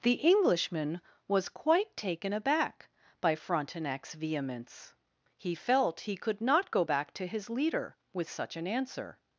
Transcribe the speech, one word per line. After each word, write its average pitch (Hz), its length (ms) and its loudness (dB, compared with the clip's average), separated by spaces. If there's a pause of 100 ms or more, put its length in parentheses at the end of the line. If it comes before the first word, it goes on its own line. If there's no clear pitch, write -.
The 240 100 4
Englishman 180 840 4 (280)
was 196 200 2
quite - 480 0
taken 196 380 -4
aback 277 560 0 (320)
by 160 140 4
Frontenac's 151 800 -4
vehemence. 139 760 -6 (440)
He 175 180 -4
felt 247 460 0
he 208 140 -4
could 208 260 -4
not 277 300 2
go 185 120 4
back 147 320 0
to 185 140 -6
his 208 220 -6
leader 233 460 -2 (180)
with 175 160 -2
such - 260 -6
an 165 100 -6
answer. 196 540 -6 (180)